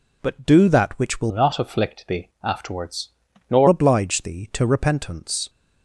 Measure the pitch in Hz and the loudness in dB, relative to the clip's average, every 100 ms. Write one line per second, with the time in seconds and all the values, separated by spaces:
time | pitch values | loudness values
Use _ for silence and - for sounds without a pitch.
0 | _ _ - - 131 156 196 143 98 - | _ _ -8 -6 4 6 6 4 0 -4
1 | 123 - 117 101 139 - 120 - 107 - | -6 -4 -4 0 0 0 -6 -4 -4 -6
2 | - 90 - _ 87 92 - 90 85 - | -8 -8 -8 _ -8 -8 -8 -10 -10 -12
3 | - _ _ _ _ 123 139 175 143 117 | -16 _ _ _ _ 4 4 4 2 2
4 | 95 - 90 87 104 - 120 135 151 147 | -2 -6 -8 -14 -12 -4 -2 0 -2 -4
5 | - 82 - - - _ _ _ | -8 -14 -10 -10 -10 _ _ _